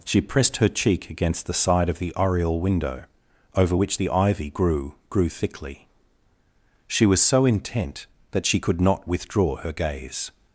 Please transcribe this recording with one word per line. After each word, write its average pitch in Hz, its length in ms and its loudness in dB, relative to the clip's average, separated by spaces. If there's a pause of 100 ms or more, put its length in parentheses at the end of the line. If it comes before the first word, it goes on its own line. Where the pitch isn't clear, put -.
She 101 160 2
pressed - 360 0
her 107 120 4
cheek - 400 -2
against 82 380 -2
the 87 60 -6
side 90 360 2
of 85 100 -4
the 87 160 -6
oriel 87 440 0
window, 80 440 -2 (520)
over 92 200 4
which 95 260 0
the 92 120 -2
ivy 92 420 0
grew 76 440 0 (140)
grew 90 200 2
thickly. - 600 -8 (1000)
She - 180 2
was 95 160 4
so 131 240 4
intent 98 600 -2 (260)
that 95 140 -2
she 95 140 0
could 87 220 0
not 95 260 2
withdraw 85 500 0
her 80 140 -6
gaze. 71 600 -6 (240)